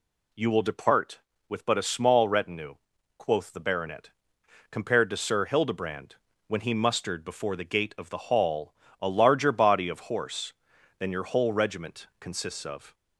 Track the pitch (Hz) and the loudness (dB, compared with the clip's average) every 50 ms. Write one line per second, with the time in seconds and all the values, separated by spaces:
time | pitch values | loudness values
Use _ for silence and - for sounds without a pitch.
0 | _ _ _ _ _ _ _ 107 110 117 110 110 98 107 - - - - - 110 | _ _ _ _ _ _ _ -2 0 2 2 2 2 2 -6 0 2 4 4 4
1 | - - - _ _ _ _ _ _ _ 101 95 _ - 110 101 - - - - | 2 -2 -14 _ _ _ _ _ _ _ -12 -6 _ 0 0 0 0 -4 -4 2
2 | 120 123 127 120 113 101 104 104 101 - 87 80 76 71 71 _ _ _ _ _ | 4 4 6 6 4 4 2 0 0 -2 -10 -12 -12 -14 -14 _ _ _ _ _
3 | _ _ _ _ - - - 101 - - _ 90 78 98 92 87 82 78 76 - | _ _ _ _ 0 0 0 0 0 -6 _ -6 -2 -2 -2 -2 -4 -8 -12 -16
4 | - - _ _ _ _ _ _ _ _ - - _ _ - 117 104 - 123 120 | -18 -20 _ _ _ _ _ _ _ _ -20 -20 _ _ -10 -10 -2 2 4 4
5 | 113 92 104 - - - 113 101 95 - 131 151 160 127 101 82 92 80 76 71 | 4 2 -2 -6 -4 -2 0 -2 0 0 0 0 0 0 -4 -6 -6 -8 -8 -10
6 | 69 - - _ _ _ _ _ _ _ 107 107 110 120 117 110 113 117 117 - | -14 -18 -20 _ _ _ _ _ _ _ -6 -4 -2 -2 0 2 2 0 0 0
7 | - 104 90 82 80 87 - - - 104 95 87 90 85 - 107 107 - - - | -6 -6 -8 -6 -8 -12 -10 -6 -6 -6 -6 -6 -8 -2 -2 -2 -2 -2 -8 -16
8 | 87 - - 90 - - 127 113 95 82 78 76 76 - _ _ _ _ _ _ | -12 -12 -12 -12 -4 0 0 2 2 0 -2 -6 -10 -14 _ _ _ _ _ _
9 | 95 95 95 101 113 127 143 131 135 147 120 107 110 104 101 95 90 87 82 - | -4 -2 2 6 6 6 6 6 2 0 4 6 6 6 6 4 2 -4 -6 -8
10 | - - 120 101 71 67 - - - - _ _ _ _ _ _ _ _ _ _ | -8 -8 -6 -6 -6 -8 -8 -10 -10 -12 _ _ _ _ _ _ _ _ _ _
11 | 95 95 90 92 92 - - 127 123 117 104 104 107 104 92 90 82 80 _ - | -6 -4 -4 -4 -4 0 0 2 2 2 2 0 0 0 -2 -8 -12 -12 _ -18
12 | - _ _ _ - 92 85 - - 95 - - - 78 71 71 - - _ _ | -20 _ _ _ -14 -10 -10 -8 -8 -8 -10 -10 -10 -10 -12 -12 -14 -20 _ _
13 | _ _ _ | _ _ _